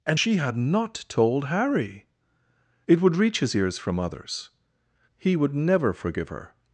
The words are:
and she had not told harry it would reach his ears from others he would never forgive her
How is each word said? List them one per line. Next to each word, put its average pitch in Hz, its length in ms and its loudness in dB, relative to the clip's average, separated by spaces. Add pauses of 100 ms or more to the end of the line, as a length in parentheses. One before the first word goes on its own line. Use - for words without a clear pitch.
and 156 140 0
she 214 220 0
had 127 200 -2
not 196 520 -2
told 120 360 2
harry 156 640 -4 (800)
it 170 140 6
would 175 160 4
reach 220 240 0
his 123 140 -2
ears 95 240 0
from 90 200 -4
others - 520 -8 (640)
he 185 200 0
would 143 180 0
never 156 380 2
forgive 82 360 -4
her - 260 -14 (180)